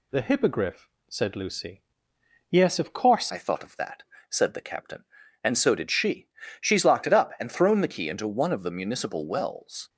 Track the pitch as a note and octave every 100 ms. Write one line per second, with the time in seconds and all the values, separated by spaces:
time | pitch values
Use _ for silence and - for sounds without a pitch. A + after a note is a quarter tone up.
0 | _ C#3 - C4+ G3 - F#2 - _ _
1 | _ - G#2 G2 F#2 - E2+ F#2+ _ _
2 | _ _ _ _ _ F3 F3+ - D#3 -
3 | B3 A3+ - F#2 - E2 - - - -
4 | - - _ - G2 - - E2 - -
5 | _ - - _ - A#2 C#3 F#2 D#2 -
6 | G#3+ C#3 _ _ - - - G#3 E3+ A#2+
7 | D3 G3+ B2+ - A#2+ - F3+ G#3+ F3 -
8 | D#2 E2 G#2+ G#2 E3 B2+ F2 F2+ F#2+ B2
9 | A2 F2 D2+ B2 G2+ G1+ _ - -